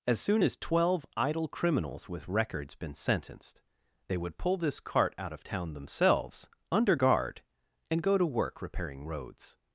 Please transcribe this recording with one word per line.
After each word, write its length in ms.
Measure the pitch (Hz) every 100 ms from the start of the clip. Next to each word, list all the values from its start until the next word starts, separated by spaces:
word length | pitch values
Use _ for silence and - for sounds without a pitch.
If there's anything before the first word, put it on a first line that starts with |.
| -
As 120 | 117
soon 240 | - 220
as 140 | 156
twelve 500 | - - 165 170 185 - -
idle 320 | 131 165 160
criminals 580 | - 170 139 76 69 -
with 220 | 87 73
records 440 | 101 110 80 71
been 220 | - 78
sentenced, 680 | 73 - 98 - 53 - - _ _ _ _ -
they 100 | 90
would 200 | 87 -
pull 200 | 180 185
this 220 | 165 -
cart 340 | - 135 95 -
out 140 | 92
of 100 | 78
town 300 | - 101 85
themselves, 720 | 73 71 - 185 82 - - - _ _
under 240 | 180 226
guard, 480 | 151 131 87 62 - _ _ _ _ _
and 120 | 165
go 160 | 180 196
to 80 | 170
work 340 | 117 71 -
repairing 460 | 87 - 82 69 73
roads. 500 | 76 62 - - - _